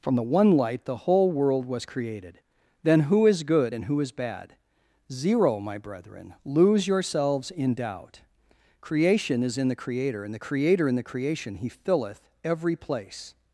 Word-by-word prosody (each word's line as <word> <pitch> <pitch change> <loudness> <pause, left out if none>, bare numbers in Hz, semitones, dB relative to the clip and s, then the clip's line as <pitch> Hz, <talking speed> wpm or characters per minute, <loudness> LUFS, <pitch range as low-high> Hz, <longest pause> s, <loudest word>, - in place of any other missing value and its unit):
From 130 - 0
the 120 - 0
one 180 - +5
light 125 -2 -2
the 130 -2 -5
whole 185 - +3
world 135 -4 0
was 120 -2 -6
created; 110 -8 -9 0.4
then 160 0 +5
who 205 +9 +5
is 195 -7 +4
good 150 -7 +2
and 115 - -7
who 145 +1 -2
is 140 -3 -3
bad? 125 -5 -9 0.6
Zero 160 - +2
my 100 0 -8
brethren, 100 -3 -16
lose 190 +8 +4
yourselves 160 -7 -1
in 135 -8 -1
doubt. - - -9 0.6
Creation 160 - +1
is 125 +1 -3
in 130 -1 0
the 125 - -1
Creator, 125 -5 -5
and 105 +1 -10
the 110 - -11
Creator 150 +3 +1
in 125 - +1
the 125 - -3
creation; 130 -5 -5
He 125 - -7
filleth 140 - -4 0.2
every 165 0 -1
place. 100 - -9
140 Hz, 175 wpm, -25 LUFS, 120-165 Hz, 0.6 s, one